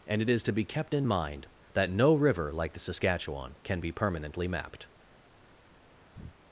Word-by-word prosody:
And 105 +1 +1
it 110 - 0
is 120 -4 +4
to - - +1
be 110 0 0
kept 155 0 -3
in 140 -3 +2
mind 80 - -2 0.3
that 95 -2 +3
no 130 +12 +6
river 130 - +3
like 80 -1 -3
the - - -10
Saskatchewan 70 0 -1
can 95 -3 -3
be 85 -1 -5
permanently 85 -4 -3
mapped. 85 -2 -7
95 Hz, 165 wpm, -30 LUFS, 80-115 Hz, 0.3 s, no